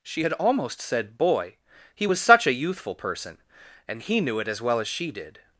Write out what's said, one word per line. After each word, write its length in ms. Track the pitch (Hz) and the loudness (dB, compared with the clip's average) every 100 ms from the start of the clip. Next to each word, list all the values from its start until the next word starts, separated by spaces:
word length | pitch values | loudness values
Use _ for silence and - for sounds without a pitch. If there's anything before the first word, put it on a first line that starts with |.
She 200 | - - | -8 -4
had 120 | 160 | -2
almost 460 | 160 202 269 127 - | 0 0 2 -2 -8
said 380 | - 120 110 117 | -4 -4 -4 0
"boy," 380 | 170 123 90 _ _ - - | 2 2 -2 _ _ -20 -20
he 140 | _ | _
was 160 | 208 180 | -2 0
such 260 | - 233 151 | 8 8 8
a 60 | |
youthful 440 | 127 165 190 - 90 | 0 -4 -6 -8 -8
person, 460 | 98 85 90 78 _ - - - - | -8 -8 -12 -18 _ -20 -20 -20 -12
and 140 | 113 | -12
he 180 | 113 226 | -2 0
knew 200 | 147 110 | 0 -2
it 80 | 107 | -4
as 120 | 104 | -4
well 180 | 117 117 | -2 -2
as 100 | 107 | -2
she 220 | - 165 | -6 -8
did. 300 | 98 78 - _ | -10 -14 -18 _